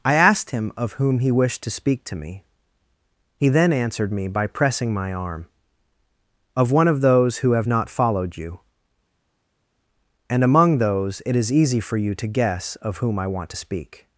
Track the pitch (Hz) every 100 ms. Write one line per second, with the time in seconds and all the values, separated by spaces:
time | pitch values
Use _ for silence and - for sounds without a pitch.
0 | 131 151 180 208 - 120 107 - 120 -
1 | 139 131 131 123 127 - - - - 131
2 | - 90 76 95 _ _ _ _ _ _
3 | _ _ _ _ 139 143 175 139 120 -
4 | 104 101 95 98 104 - 139 - 117 101
5 | 95 92 90 82 82 _ _ _ _ _
6 | _ _ _ _ _ 127 123 143 170 143
7 | 135 127 123 - 131 117 113 117 - -
8 | 120 98 92 82 82 87 _ _ _ _
9 | _ _ _ _ _ _ _ _ _ _
10 | _ _ _ 123 127 151 170 143 107 98
11 | 98 - - 123 110 143 151 120 - 113
12 | 104 101 110 110 113 90 - - 110 92
13 | 120 101 95 92 82 - - 92 71 -
14 | _